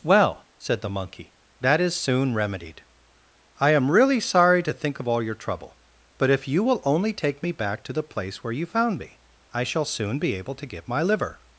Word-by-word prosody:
"Well," - - +4
said - - -2
the 105 - -5
monkey, 95 -1 -9 0.2
"that 140 +5 +4
is 180 -1 +1
soon 130 -5 +1
remedied. 95 -7 -5 0.7
I 140 - +5
am 140 -2 +3
really 265 - +6
sorry 180 -3 +5
to - - -2
think 145 -2 -5
of 130 - -7
all 120 0 +1
your 110 -1 -4
trouble; - - -8 0.4
but 135 0 +3
if 135 +1 +2
you 160 +9 +1
will 255 -1 +2
only 165 +11 +1
take 145 -6 -3
me 175 - -1
back 105 -8 -4
to - - -9
the 155 - -1
place 100 -10 -8
where 115 -1 -4
you 155 +8 -3
found 225 +3 0
me, - - -15 0.3
I 120 +1 -1
shall 150 +5 -1
soon 110 -1 -3
be 125 - -1
able 95 +9 -8
to 140 +2 -11
get 125 - -13
my 125 +5 -1
liver." 210 +5 -1
140 Hz, 215 wpm, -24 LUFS, 115-175 Hz, 0.7 s, really